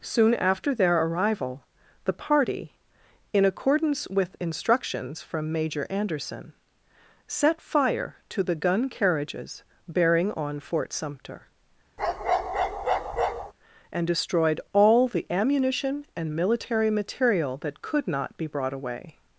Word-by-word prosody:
Soon 225 -1 +4
after 190 +6 +1
their 175 -8 +4
arrival, 165 -6 -1 0.4
the - - +1
party, 295 -3 0 0.6
in 200 -1 +6
accordance 285 +9 +1
with 190 -1 0
instructions 175 - -1
from 155 -1 -5
Major 160 -2 -2
Anderson, 195 -7 -4 0.7
set 320 +2 +2
fire 275 -5 +1
to 200 - -1
the 175 -2 0
gun 185 - +1
carriages 175 - -1 0.2
bearing 170 +3 +3
on 145 -5 -4
Fort 155 +2 -3
Sumter, 145 -3 -8 2.4
and 170 -1 -1
destroyed 165 -2 +2
all 220 +5 +7
the 180 -9 -3
ammunition 265 +7 +1
and 160 -2 -4
military 220 +4 +1
material 205 - +1
that 150 -1 -7
could 295 -4 -1
not 140 -5 -3
be 160 - -4
brought 135 -3 -3
away. 135 +5 -8
185 Hz, 115 wpm, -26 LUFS, 160-235 Hz, 2.4 s, all